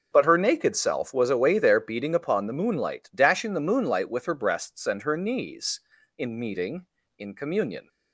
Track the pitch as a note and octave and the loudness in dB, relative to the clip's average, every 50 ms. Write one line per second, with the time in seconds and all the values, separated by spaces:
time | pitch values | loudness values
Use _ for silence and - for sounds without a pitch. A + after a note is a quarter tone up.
0 | _ _ - D3 C#3 D#3 E3 E3+ F#3 A#3 E4 D#4+ - C3+ G#2 - - G2+ D2 C2+ | _ _ 4 6 6 6 4 6 4 2 2 2 0 -2 -2 0 -2 -2 -2 -2
1 | - - - C3 B2 B2 C#3 A#2 B2+ D3+ F#3+ A2 - A2+ G#2 A2+ - - A2+ A#2+ | -4 -4 0 0 2 2 4 4 4 4 4 4 4 4 4 4 2 -4 -6 -4
2 | C3 D3+ E3 E3+ - - A2+ G2+ G2+ G#2 B2 D3 G3 B3 G#3 C#3 G#2 D2+ C2+ - | -4 -2 -2 -2 0 0 0 0 0 -4 -4 -2 -2 -2 -2 -2 -2 -4 -6 -8
3 | _ - - - C3 D3+ F#3 - - A3 G3 D#3+ D3 E3+ A3+ C#4 A3 C#3 G#2 F#2 | _ -16 2 4 4 4 4 2 -2 -4 -2 -2 0 0 0 0 2 0 0 0
4 | G2 - A2 B2 - - E3 C#3 A2+ G2 E2+ E2 - - _ - - A#2+ G2+ G2+ | -2 -2 -4 -4 -4 -4 -6 0 0 0 0 0 -4 -12 _ -6 -4 -4 -4 -2
5 | G#2+ D3 D3+ E3 F#3+ G#3+ B3+ A#3 A2 D#2 - - - - - - _ _ _ _ | -2 -4 -4 -2 -2 -4 -4 -4 -6 -8 -10 -8 -6 -8 -8 -8 _ _ _ _
6 | _ _ _ - C#3 A#2+ A2+ A#2 A#2+ A2 G2 F#2 F2 G2 D3 F#3 F3+ _ _ _ | _ _ _ -8 -8 -6 -6 -6 -6 -6 -4 -4 -4 -4 -6 -10 -14 _ _ _
7 | _ _ _ _ G#2 G2+ G2 - C#3+ D3 F3 G#3 G#3 A#2 E2 - - _ _ _ | _ _ _ _ -12 -12 -10 -10 -8 -4 -4 -4 -4 -4 -6 -12 -14 _ _ _
8 | _ _ | _ _